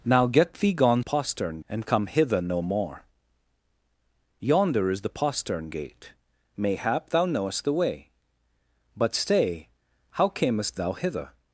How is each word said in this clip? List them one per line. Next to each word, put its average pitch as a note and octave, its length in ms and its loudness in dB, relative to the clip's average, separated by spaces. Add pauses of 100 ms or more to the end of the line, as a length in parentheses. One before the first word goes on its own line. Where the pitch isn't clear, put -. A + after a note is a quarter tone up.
Now B2+ 220 6
get C3+ 280 4
thee G3+ 200 0
gone B2 300 4
postern, G2 680 -4
and A2 200 -6
come G#2+ 200 2
hither A#2+ 340 2
no F2 220 -2
more. F#2 420 -4 (1300)
Yonder B2+ 540 2
is F#2+ 100 -2
the G#2 80 -4
postern F#2 600 -4
gate; D2+ 440 -10 (420)
mayhap G#2 540 -2
thou E3+ 160 2
knowest G2+ 380 -4
the C#3+ 100 2
way. C3 380 -4 (840)
But A2+ 200 0
stay! G2+ 540 0 (420)
How F#3+ 160 2
camest A#2 480 -2
thou F2+ 160 -2
hither?" G2 400 -6 (220)